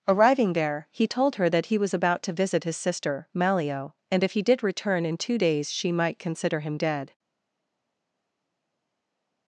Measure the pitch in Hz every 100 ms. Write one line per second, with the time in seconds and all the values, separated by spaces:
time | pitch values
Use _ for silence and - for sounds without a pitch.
0 | - 190 226 269 208 170 151 147 - -
1 | 226 247 277 262 175 170 - 214 202 190
2 | 180 175 - 170 190 170 165 165 180 175
3 | 156 139 - 180 180 190 147 139 143 _
4 | _ 190 190 214 202 247 202 - 208 180
5 | 165 165 - 240 175 151 147 - 175 170
6 | 170 - 175 160 175 156 151 151 165 143
7 | 139 _ _ _ _ _ _ _ _ _
8 | _ _ _ _ _ _ _ _ _ _
9 | _ _ _ _ _